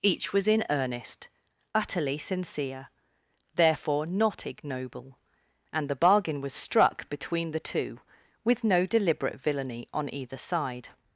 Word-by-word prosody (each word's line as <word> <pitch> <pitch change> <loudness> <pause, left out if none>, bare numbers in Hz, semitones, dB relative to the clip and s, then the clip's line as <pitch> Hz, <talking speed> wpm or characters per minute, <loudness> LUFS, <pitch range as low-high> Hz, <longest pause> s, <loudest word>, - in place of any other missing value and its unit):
Each 190 -1 +2
was 200 0 +3
in 220 +1 +4
earnest, 130 -4 -2 0.5
utterly 165 -10 +1
sincere, 145 -6 -3 0.7
therefore 155 -2 +3
not 200 +5 0
ignoble; 130 -2 -8 0.5
and 155 -2 -2
the 140 - 0
bargain 170 -2 +4
was 140 -1 -4
struck - - +3
between 165 +3 -3
the 160 - -2
two - - -2 0.4
with 240 0 +2
no 185 -5 +4
deliberate 190 -9 +1
villainy 130 -4 -3
on 150 -2 -3
either 135 -1 -7
side. 130 -5 -3
150 Hz, 130 wpm, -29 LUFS, 135-185 Hz, 0.7 s, in